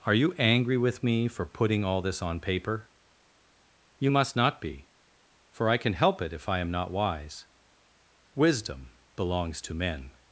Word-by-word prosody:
"Are 105 Hz, -, +4 dB
you 150 Hz, +11 st, +4 dB
angry 125 Hz, +2 st, +5 dB
with 125 Hz, +1 st, 0 dB
me 115 Hz, -1 st, +2 dB
for 120 Hz, -, -6 dB
putting 110 Hz, -2 st, 0 dB
all 95 Hz, 0 st, 0 dB
this 95 Hz, 0 st, -3 dB
on 85 Hz, -2 st, -4 dB
paper? 95 Hz, +5 st, -3 dB, 1.1 s
You 135 Hz, -, +2 dB
must 140 Hz, -1 st, +3 dB
not 120 Hz, +1 st, +3 dB
be, 70 Hz, -, -10 dB, 0.6 s
for 115 Hz, -1 st, 0 dB
I 115 Hz, -, +5 dB
can 115 Hz, -2 st, -1 dB
help 90 Hz, -, +3 dB
it 80 Hz, -, -4 dB
if 80 Hz, -2 st, -12 dB
I 95 Hz, -2 st, 0 dB
am 85 Hz, -1 st, -3 dB
not 90 Hz, 0 st, -3 dB
wise. 90 Hz, -7 st, -4 dB, 0.9 s
Wisdom 110 Hz, -, +1 dB, 0.2 s
belongs 90 Hz, -3 st, -3 dB
to 80 Hz, -, -8 dB
men. 80 Hz, -6 st, -4 dB
100 Hz, 170 wpm, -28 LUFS, 85-120 Hz, 1.1 s, angry